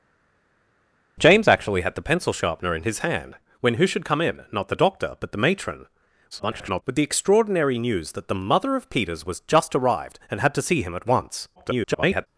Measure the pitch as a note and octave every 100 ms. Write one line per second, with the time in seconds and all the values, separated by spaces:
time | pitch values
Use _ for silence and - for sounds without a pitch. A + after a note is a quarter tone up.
0 | _ _ _ _ _ _ _ _ _ _
1 | _ - D3+ G#3 G#3 F#2+ - F#2+ F2 -
2 | - E3 - - F2 D#2+ F2+ E2 G2 G#2+
3 | F3 A2+ C2+ - _ _ B2 A2 F#3 -
4 | - D3+ D#3+ C#2+ - G#2 F#2+ - F3+ -
5 | D#2 B1+ - G2+ C3+ F#3+ - C#2 - _
6 | _ _ _ - G#2 - - F#2 - B2+
7 | D3 - - G#3 G#3+ F#3 C#3 A#2+ A#2+ G2
8 | D#2 G2 - G2 F#2+ E3+ C4+ C4+ - D3
9 | E2+ D#2+ E2 E2+ - D#3 - D3+ B2+ F2+
10 | C#2 - - G#2+ C#3 - - E3+ F2 F2
11 | A2 B2 - - - _ - B2 G2+ -
12 | C#3+ F#2+ -